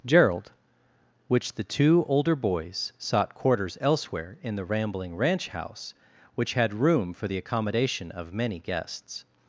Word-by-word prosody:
Gerald, 125 - +5 0.8
which 125 -1 +1
the 110 - -5
two 155 - +5
older 145 +4 +3
boys, 90 - -2
sought - - 0
quarters 100 -9 +1
elsewhere 130 - -1
in 115 -4 -5
the 95 -2 -5
rambling 100 -4 -3
ranch 170 - +1
house, - - -9 0.4
which 120 - -1
had 115 -4 +2
room 120 - +3
for 105 - -5
the 95 -2 -3
accommodation 115 -2 -1
of 85 -1 -10
many 110 -4 -3
guests. - - -7
110 Hz, 145 wpm, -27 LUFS, 95-135 Hz, 0.8 s, Gerald